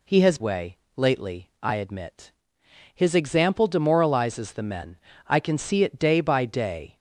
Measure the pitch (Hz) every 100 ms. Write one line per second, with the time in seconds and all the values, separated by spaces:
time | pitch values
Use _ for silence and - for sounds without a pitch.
0 | _ 196 185 151 110 92 87 - _ -
1 | 131 131 98 90 90 _ 110 107 98 98
2 | 87 _ - _ _ _ _ - - _
3 | 180 175 147 160 175 196 220 175 151 165
4 | 160 131 120 113 107 - 107 92 85 87
5 | _ - - 147 - 156 - 202 190 -
6 | 156 160 156 135 123 127 107 82 71 _